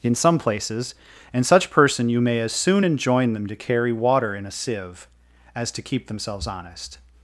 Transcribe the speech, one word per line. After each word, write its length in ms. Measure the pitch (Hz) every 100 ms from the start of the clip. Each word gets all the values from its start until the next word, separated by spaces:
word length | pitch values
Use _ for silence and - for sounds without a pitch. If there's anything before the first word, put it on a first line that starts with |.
In 120 | 120
some 240 | 120 170 165
places, 560 | - 104 - 110 127 - - - -
and 120 | 123
such 240 | 127 185 -
person 400 | - 143 - 120
you 120 | 120
may 180 | 120 117
as 140 | 113
soon 300 | - - 196
enjoin 520 | 185 143 131 127 123
them 140 | 107 101
to 80 | 107
carry 360 | - 120 120
water 420 | 113 120 131 110
in 120 | 101 101
a 60 |
sieve, 560 | - - 107 92 90 - _ _ _ -
as 180 | 120 117
to 100 | -
keep 260 | - 127 -
themselves 400 | 107 - 101 104
honest. 500 | 95 87 82 - - - _